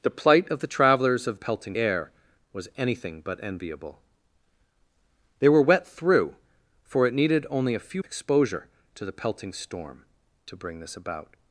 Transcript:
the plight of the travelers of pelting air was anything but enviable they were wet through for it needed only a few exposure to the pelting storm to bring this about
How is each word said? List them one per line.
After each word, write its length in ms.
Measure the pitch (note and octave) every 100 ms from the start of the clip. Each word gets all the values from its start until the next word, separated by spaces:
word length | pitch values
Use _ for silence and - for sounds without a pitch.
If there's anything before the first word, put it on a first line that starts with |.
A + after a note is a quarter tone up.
the 60 | -
plight 400 | - D#3 D#3 -
of 100 | D3
the 80 | -
travelers 600 | - C3+ C3+ B2+ B2 B2
of 120 | G2+
pelting 420 | - G#2+ -
air 360 | G2 A2+ F2+ D2+ _ _ _ _
was 160 | G2 F#2 -
anything 440 | B2+ A2+ F#2 D#2+
but 220 | E2+ F#2
enviable 580 | G#2 F#2 F2 D2 D2+ - _ _ _ _ _ _ _ _ _ _ _ _ _ _
they 100 | C#3
were 120 | D3+
wet 260 | C#3 F#3 -
through 480 | - E3 E3 D#2 - _ _ _ _
for 240 | _ C#3 B2
it 60 |
needed 320 | C3 D3+ D#3+ C#3
only 240 | C#3 B2+
a 60 | A2+
few 240 | - F#3
exposure 640 | - - - C#3+ B2+ F2 - _ _ -
to 100 | G2
the 60 |
pelting 420 | - A2+ G#2 G2+
storm 500 | - - F#2 D2+ B1+ _ _ _ _ -
to 100 | F#2
bring 240 | F2+ E2
this 160 | E2 -
about 400 | F2 D#2+ D#2 _ _